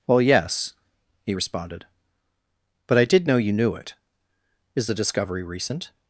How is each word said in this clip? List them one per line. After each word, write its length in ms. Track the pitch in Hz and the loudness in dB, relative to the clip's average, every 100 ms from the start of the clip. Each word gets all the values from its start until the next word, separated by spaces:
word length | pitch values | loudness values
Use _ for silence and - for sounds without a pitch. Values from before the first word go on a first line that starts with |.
| - | 4
"Well, 140 | 123 | 4
yes," 520 | 127 127 82 - - _ _ _ _ _ | 6 4 2 -8 -10 _ _ _ _ _
he 120 | - | -6
responded, 520 | 95 - 87 85 85 - _ _ _ _ _ _ _ _ _ _ | -6 -6 -8 -10 -14 -16 _ _ _ _ _ _ _ _ _ _
"but 100 | 120 | 4
I 80 | |
did 220 | 120 185 170 | 6 4 4
know 100 | 127 | 0
you 160 | 104 | 2
knew 220 | 104 117 | 0 0
it. 200 | 82 - - _ _ _ _ _ _ _ | -2 -14 -20 _ _ _ _ _ _ _
Is 140 | - 113 | -8 -4
the 80 | |
discovery 480 | 104 104 104 98 92 | -4 -4 -4 -4 -8
recent?" 480 | 87 90 - 151 - _ | -8 -10 -8 -10 -10 _